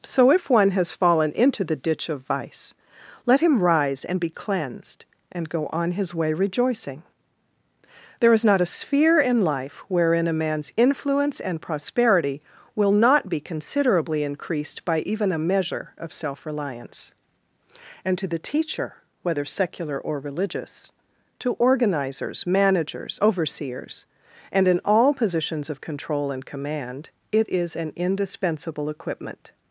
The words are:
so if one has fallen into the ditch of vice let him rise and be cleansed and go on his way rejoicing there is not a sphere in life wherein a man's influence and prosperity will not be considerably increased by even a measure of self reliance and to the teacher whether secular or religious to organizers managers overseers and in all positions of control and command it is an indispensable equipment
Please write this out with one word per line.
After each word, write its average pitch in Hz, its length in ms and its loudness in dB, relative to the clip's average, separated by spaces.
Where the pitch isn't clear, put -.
so 254 280 4
if 359 180 2
one 202 220 6
has 180 240 0
fallen 160 380 2
into 247 300 2
the 165 120 -2
ditch 151 340 -4
of 139 160 -6
vice - 480 -6
let 254 140 4
him 302 220 4
rise 151 420 2
and 180 160 -2
be 165 100 -2
cleansed - 760 -6
and 170 180 -6
go 156 180 -2
on 170 260 -2
his 185 200 -4
way 160 200 0
rejoicing 190 720 -2
there 233 140 6
is 220 120 2
not 196 160 6
a 180 40 4
sphere 311 540 2
in 240 240 2
life 139 440 -2
wherein 170 380 2
a 165 80 0
man's 156 420 -2
influence 277 640 0
and 170 220 -4
prosperity 160 800 0
will 202 160 2
not 226 380 4
be 160 100 -2
considerably 160 840 0
increased 147 600 -6
by 165 140 0
even 202 320 -2
a 160 60 -2
measure 170 600 -2
of - 160 -10
self 143 320 -8
reliance 143 680 -10
and 185 140 0
to 196 100 -4
the 160 120 -2
teacher 285 540 -4
whether 156 220 -2
secular 160 560 -4
or 151 180 -4
religious 143 760 -6
to 247 140 -2
organizers 180 920 0
managers 180 760 0
overseers 160 880 -2
and 190 140 4
in 180 180 4
all 240 300 4
positions 160 560 -2
of 143 100 -8
control 147 500 -4
and 135 160 -6
command 139 640 -8
it 220 180 2
is 175 260 -2
an 160 200 -4
indispensable 175 960 -2
equipment - 600 -10